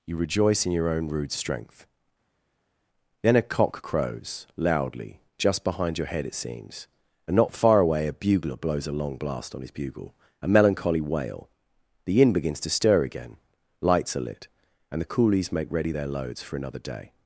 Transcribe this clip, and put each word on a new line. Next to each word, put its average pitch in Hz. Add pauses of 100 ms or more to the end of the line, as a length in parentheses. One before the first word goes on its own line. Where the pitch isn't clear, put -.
You 85
rejoice 101
in 90
your 85
own 80
rude 76
strength. - (1400)
Then 117
a 113
cock -
crows - (100)
loudly, 65 (160)
just -
behind 87
your 76
head, 73
it -
seems; 58 (380)
and 85
not 110
far 113
away 78
a 73
bugler 82
blows 76
a 73
long 73
blast 64
on 65
his 65
bugle, 60 (280)
a 71
melancholy 95
wail; 73 (580)
the 98
inn 131
begins 78
to -
stir 98
again; 60 (440)
lights 87
are -
lit, 55 (420)
and 76
the 82
coolies 101
make 80
ready 80
their 73
loads 67
for -
another 65
day. 55 (140)